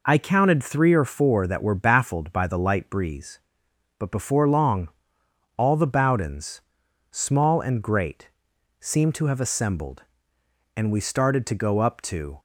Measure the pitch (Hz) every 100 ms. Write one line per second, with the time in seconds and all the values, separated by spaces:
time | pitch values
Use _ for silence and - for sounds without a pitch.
0 | - 147 - 196 196 156 - 143 165 170
1 | 127 - 143 110 90 92 107 95 113 123
2 | 123 87 80 107 90 90 95 98 - 98
3 | 87 71 - - _ _ _ _ _ _
4 | 104 104 - 143 147 147 147 98 85 _
5 | _ _ _ _ _ - 127 151 156 135
6 | 135 120 78 71 - - _ _ _ _
7 | _ - - 139 151 165 127 120 104 107
8 | 82 - - _ _ _ _ _ - 156
9 | 156 - 151 135 123 - 107 87 71 65
10 | _ _ _ _ _ _ _ - 110 104
11 | - - 131 135 117 104 107 101 117 -
12 | - 85 73 73